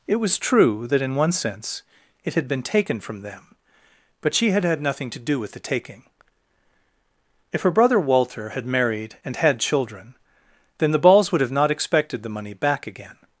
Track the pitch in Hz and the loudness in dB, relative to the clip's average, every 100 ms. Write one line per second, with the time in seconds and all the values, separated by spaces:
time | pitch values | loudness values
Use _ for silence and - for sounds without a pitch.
0 | - 226 214 - - 240 143 107 120 139 | -2 0 0 -2 2 6 6 2 0 0
1 | 131 135 160 175 110 101 - - _ _ | 0 0 0 0 -4 -6 -12 -12 _ _
2 | _ _ - 165 131 135 - 214 - 113 | _ _ -4 -4 -2 -6 0 0 0 -6
3 | - 107 101 98 - _ _ _ _ _ | -6 -12 -12 -16 -20 _ _ _ _ _
4 | _ _ 147 - 226 190 175 156 143 139 | _ _ -2 0 0 2 0 -2 -2 -4
5 | 131 123 120 143 104 107 - 127 - 104 | -8 -8 -4 -2 -4 -10 -6 -6 -6 -20
6 | _ _ _ _ _ _ _ _ _ _ | _ _ _ _ _ _ _ _ _ _
7 | _ _ _ _ _ 170 185 170 240 240 | _ _ _ _ _ -2 2 4 4 4
8 | 143 127 123 - 107 135 120 127 120 107 | 4 2 2 -4 -8 -8 -4 0 0 -2
9 | 110 - 143 127 160 123 - 143 117 101 | -8 -12 -12 2 2 2 0 -2 -2 -10
10 | 113 - _ _ _ _ _ _ 151 156 | -18 -20 _ _ _ _ _ _ 0 6
11 | 175 202 190 160 123 135 147 151 - 160 | 8 6 4 0 0 2 0 0 0 0
12 | 151 120 110 107 104 98 143 139 - 95 | 0 -8 -6 -8 -10 -4 -2 -2 -8 -14
13 | - - _ _ | -20 -20 _ _